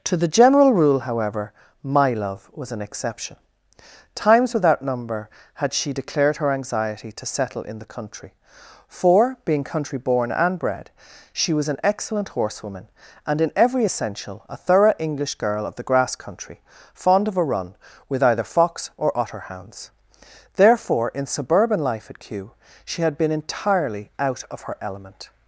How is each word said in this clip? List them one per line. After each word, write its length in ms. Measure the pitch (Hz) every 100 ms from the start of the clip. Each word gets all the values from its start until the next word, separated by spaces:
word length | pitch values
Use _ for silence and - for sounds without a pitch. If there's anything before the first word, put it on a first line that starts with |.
To 120 | - 170
the 100 | 165
general 460 | 208 247 277 277
rule, 280 | 208 151 135
however, 520 | 120 117 107 107 104 _ _ _
my 300 | 139 143 139
love 360 | 113 101 98 _
was 180 | - 123
an 100 | 110
exception. 560 | 104 - 120 - - - _ _ _ - - - _
Times 380 | - 208 233 247
without 280 | 220 175 147
number 480 | 139 123 117 110 107 - _
had 180 | - 139
she 200 | - 147
declared 440 | 135 - 156 143 151
her 140 | 143
anxiety 600 | 135 123 113 110 107 113
to 140 | -
settle 360 | - - 127 117
in 160 | - 110
the 160 | 110
country; 400 | - 107 - 95 _ _ - - - _
for, 500 | - 180 185 254 262
being 180 | - 147
country 360 | 139 156 147 131
born 320 | 131 123 120
and 260 | - 175 180
bred, 320 | 117 95 - _ - - _
she 220 | - -
was 160 | 151 147
an 80 | 143
excellent 460 | 190 208 - 214 196
horsewoman, 600 | - 107 - 107 95 110 _ - - -
and 120 | 151
in 100 | 160
every 300 | - 240 254
essential 640 | 208 - 117 98 - 98 -
a 80 | -
thorough 380 | - 185 214 -
English 360 | 160 143 143
girl 320 | - 110 104 101
of 80 |
the 120 | - -
Grass 280 | 127 127
Country, 460 | - - 92 - - _ - -
fond 320 | _ 185 190 208
of 100 | 185
a 80 |
run 300 | 156 104 92 - - - _
with 140 | 131
either 220 | 127 110
fox 460 | 107 - 170 - - -
or 180 | 151 120
otter 340 | 113 104 -
hounds; 400 | 92 95 - - _ _ _ - - _
therefore, 540 | - 202 233 - 135 117
in 180 | 139 139
suburban 540 | - 127 170 226 202
life 280 | 139 110 -
at 120 | -
Kew, 320 | - 104 98 _ _ -
she 180 | - -
had 140 | 165 147
been 160 | 156
entirely 800 | 156 - - 208 190 139 104 104 -
out 260 | 139 123 -
of 140 | 131
her 140 | - 104
element. 480 | 104 98 95 98 - _